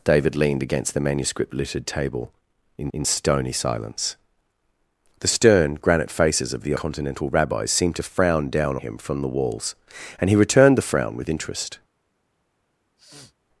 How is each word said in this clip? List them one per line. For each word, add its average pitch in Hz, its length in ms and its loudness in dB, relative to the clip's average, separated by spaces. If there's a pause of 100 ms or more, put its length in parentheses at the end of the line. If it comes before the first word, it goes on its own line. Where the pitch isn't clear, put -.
David 73 320 2
leaned 73 280 0
against 67 300 -4
the 71 60 -2
manuscript 71 540 -4
littered 67 320 -6
table 64 460 -6 (460)
in 71 140 -6
in 73 140 -6
stony 67 480 -2
silence. 57 640 -6 (1040)
The - 80 -2
stern 87 480 6
granite 82 360 2
faces 78 420 0
of 57 100 -8
the 71 120 -2
continental 71 540 -4
Rabbis 69 420 0
seemed 85 240 0
to - 80 -6
frown 82 460 0
down 71 280 -2
him 60 220 -10
from 69 220 -6
the 69 80 -4
walls 64 460 -4 (460)
and 90 80 2
he 104 80 6
returned 131 400 8
the 104 60 2
frown 58 340 -2
with 64 120 -8
interest. - 500 -6 (1800)